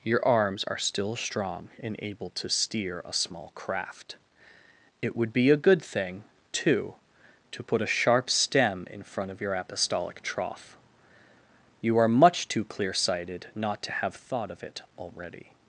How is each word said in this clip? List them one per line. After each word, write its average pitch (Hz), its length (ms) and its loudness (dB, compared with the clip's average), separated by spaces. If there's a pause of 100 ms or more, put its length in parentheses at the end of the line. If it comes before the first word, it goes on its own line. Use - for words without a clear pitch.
Your 117 240 2
arms 107 400 4
are - 120 -4
still 101 360 -2
strong 92 540 -4 (120)
and 107 180 -6
able 95 360 -8
to - 140 -8
steer 95 580 -2
a - 60 -10
small - 400 -6
craft. - 640 -8 (840)
It - 160 -4
would 113 200 -2
be 127 160 4
a 151 80 8
good 185 260 6
thing, 95 400 -4 (300)
too, 95 400 0 (580)
to 117 120 -12
put 110 180 0
a 104 60 -2
sharp 123 420 2
stem 101 640 2
in 101 100 -12
front 95 280 -6
of 95 100 -10
your 98 120 -2
apostolic 90 680 -2
trough. - 480 -6 (1120)
You 113 160 4
are 113 100 8
much 151 400 6
too 110 160 0
clear 95 300 -4
sighted 90 640 -4
not 107 280 -2
to - 80 -8
have - 240 -4
thought 110 360 -6
of - 120 -12
it - 180 -12 (160)
already." 87 540 -14 (160)